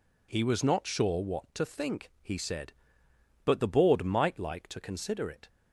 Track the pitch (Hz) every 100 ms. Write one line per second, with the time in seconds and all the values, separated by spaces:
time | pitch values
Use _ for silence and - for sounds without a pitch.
0 | _ _ _ 110 117 117 135 180 - -
1 | 107 87 98 85 - - - - 294 208
2 | - _ - 92 - 82 73 _ _ _
3 | _ _ _ _ - 135 107 123 180 139
4 | 90 104 160 - 85 80 - - - 92
5 | - 208 104 71 - _ _